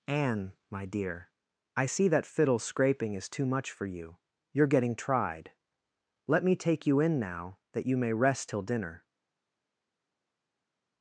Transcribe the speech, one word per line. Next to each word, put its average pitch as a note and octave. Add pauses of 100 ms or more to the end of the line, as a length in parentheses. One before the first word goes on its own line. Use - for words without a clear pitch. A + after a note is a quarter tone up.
Anne, A#2+ (160)
my G2
dear, F#2 (460)
I C3
see F#3+
that D#3
fiddle C3+
scraping C3+
is F#2+
too -
much C3
for -
you: E2+ (340)
you're D3
getting B2
tried. F#2+ (720)
Let D#3+
me F#3
take E3
you C#3
in D#3
now, F2+ (140)
that A#2+
you B2+
may A#2+
rest B2+
till G#2
dinner." F#2+ (2000)